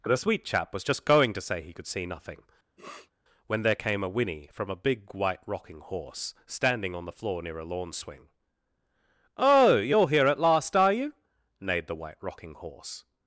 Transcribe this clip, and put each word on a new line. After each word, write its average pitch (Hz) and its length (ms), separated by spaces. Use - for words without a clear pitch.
The 120 140
sweet 208 280
chap 87 300
was 98 100
just - 220
going 143 280
to 95 80
say 87 200
he 85 120
could - 140
see 92 180
nothing, 87 360
when 110 160
there 107 140
came 101 260
a 95 60
whinny 92 420
from 98 200
a 92 60
big 110 360
White 95 320
Rocking 87 360
Horse - 540
standing 107 480
on 87 100
the 85 140
floor 92 240
near 82 160
a 80 60
lawn 87 260
swing. - 380
"Oh, 262 420
you're 147 300
here 143 180
at 139 120
last, 160 380
are 190 160
you?" 269 220
neighed 90 300
the 82 80
White 78 240
Rocking 85 340
Horse. - 500